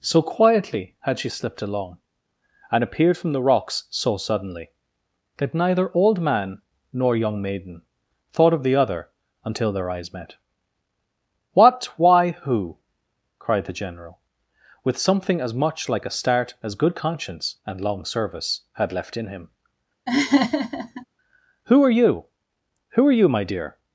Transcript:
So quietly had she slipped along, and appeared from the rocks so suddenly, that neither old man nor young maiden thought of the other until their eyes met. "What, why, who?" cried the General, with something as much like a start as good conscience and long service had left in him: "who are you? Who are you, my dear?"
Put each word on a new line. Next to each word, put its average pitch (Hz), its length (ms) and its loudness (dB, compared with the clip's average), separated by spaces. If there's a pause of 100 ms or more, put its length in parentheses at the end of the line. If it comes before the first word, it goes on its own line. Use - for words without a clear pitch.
So 165 220 2
quietly 208 760 0
had 135 180 -2
she - 100 -8
slipped - 380 -8
along, 101 340 -6 (720)
and 117 120 2
appeared 170 340 2
from 160 160 -4
the 135 80 -2
rocks 123 480 0
so - 260 -2
suddenly, 95 540 -6 (680)
that 135 160 -4
neither 180 420 0
old 196 240 2
man 104 400 -2 (320)
nor 123 240 0
young 107 260 -2
maiden 92 400 -8 (520)
thought 165 180 6
of 147 120 -2
the 131 120 2
other 101 320 0 (380)
until 107 260 -2
their 92 180 -4
eyes 87 220 -8
met. 87 240 -14 (1200)
"What, 240 320 6 (100)
why, 175 360 4
who?" 104 460 -4 (640)
cried 101 240 0
the - 80 -8
General, 87 480 -12 (640)
with - 140 -2
something 190 420 0
as 120 140 -4
much 147 340 -4
like 113 160 -2
a 98 60 -8
start 123 520 -2
as 101 140 -8
good 170 180 0
conscience - 600 -8 (100)
and 95 140 -10
long 101 240 -4
service - 720 -6
had 95 180 -2
left 90 240 -6
in 113 120 -6
him: 92 200 -14 (2250)
"who 285 180 6
are 262 80 4
you? 214 340 2 (680)
Who 254 120 4
are 285 100 6
you, 214 140 4
my 107 140 2
dear?" 90 340 -6 (180)